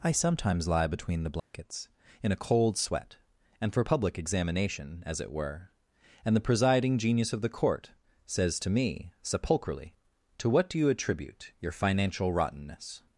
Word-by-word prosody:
I 165 - +3
sometimes 115 - +2
lie 80 -1 +3
Between 80 +1 -4
the 80 - -3
blankets 75 - -9 0.4
In 105 - +2
a 95 - -2
cold 115 -3 +3
sweat - - -2 0.4
And 110 -2 -2
for 120 - +3
public 110 - +1
examination 85 -2 -2
as 80 -1 -4
it 70 - -8
were, 75 +4 -6 0.5
And 110 0 +4
the 110 - 0
presiding 130 +1 +5
genius 115 +1 +2
of 115 - -2
the 115 - 0
court - - -1 0.3
Says 90 -2 0
to 95 - -3
me, 100 -5 0
sepulchrally, - - -1 0.4
"To 115 - 0
what 180 +8 +5
do - - -5
you 150 -3 +5
attribute - - -4
your - - -5
financial 95 -2 +1
rottenness?" 75 -4 -4
100 Hz, 165 wpm, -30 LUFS, 85-115 Hz, 0.5 s, presiding